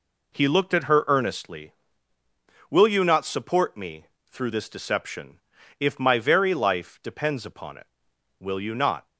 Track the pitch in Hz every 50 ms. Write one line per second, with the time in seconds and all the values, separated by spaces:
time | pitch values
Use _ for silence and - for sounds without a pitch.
0 | _ _ _ _ _ _ _ - 143 139 147 185 185 - - 170 143 135 151 151
1 | - - 143 135 120 98 82 - - - 87 78 76 78 _ _ _ _ _ _
2 | _ _ _ _ _ _ _ _ _ _ _ _ - _ 135 170 202 226 208 196
3 | 185 175 160 156 - - - 135 123 - 175 180 180 - _ 104 95 85 80 78
4 | _ _ _ _ _ _ _ - 127 120 107 110 - - - 95 - - 107 98
5 | - - - - 73 65 - _ _ _ _ _ - - _ _ 143 143 - -
6 | 131 131 123 117 104 135 160 185 196 190 180 139 110 98 92 90 85 - - _
7 | - 117 - - 147 151 147 120 - 98 _ - 87 76 69 50 50 _ _ _
8 | _ _ _ _ _ _ _ _ 92 98 95 98 101 107 110 123 143 131 85 65
9 | _ _ _